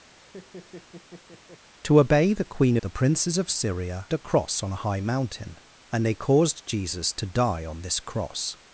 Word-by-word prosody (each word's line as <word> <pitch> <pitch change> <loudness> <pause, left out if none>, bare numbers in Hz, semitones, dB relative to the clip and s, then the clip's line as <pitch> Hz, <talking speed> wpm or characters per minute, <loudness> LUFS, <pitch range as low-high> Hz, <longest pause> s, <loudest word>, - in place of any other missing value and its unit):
To 150 -1 +7
obey 150 +7 +5
the 200 -3 -3
Queen 130 -8 +2
the 95 - -7
princes 155 - +1
of 190 -2 -1
Syria 90 -2 -3
a - - +1
cross - - 0
on 95 0 -5
a 95 - -9
high 100 -2 -2
mountain, 105 -5 -5 0.3
and 115 -1 -1
they 110 - +1
caused 145 - +2
Jesus 90 -6 -2
to 110 - -5
die 100 -4 -1
on 80 +1 -11
this 90 0 0
cross. - - -5
110 Hz, 160 wpm, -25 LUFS, 95-145 Hz, 0.3 s, To